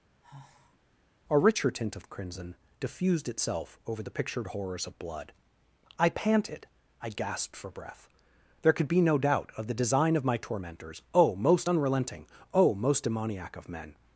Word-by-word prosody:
A 150 - +4
richer 210 - +5
tint 110 -4 -5
of 95 - -16
crimson 90 -2 -10 0.2
diffused 180 -7 -1
itself 115 - -4
over 110 -1 -5
the - - -11
pictured - - -4
horrors 95 -3 -5
of - - -15
blood. - - -10 0.7
I 170 +1 +5
panted! 215 +3 0 0.3
I - - -6
gasped - - -5
for - - -11
breath! - - -15 0.5
There 160 -1 +6
could 160 -4 -1
be 180 +2 +4
no 160 -3 +5
doubt 145 +1 +1
of 110 - -7
the 120 - -3
design 135 +7 +3
of 150 - -1
my 125 -2 +2
tormentors, 85 -7 -9
oh! 175 - +7
most 170 - +3
unrelenting! 135 - 0 0.3
oh! 185 - +6
most 135 +7 +1
demoniac 110 -5 -4
of - - -15
men! 75 -3 -12
125 Hz, 160 wpm, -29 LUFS, 95-160 Hz, 0.7 s, oh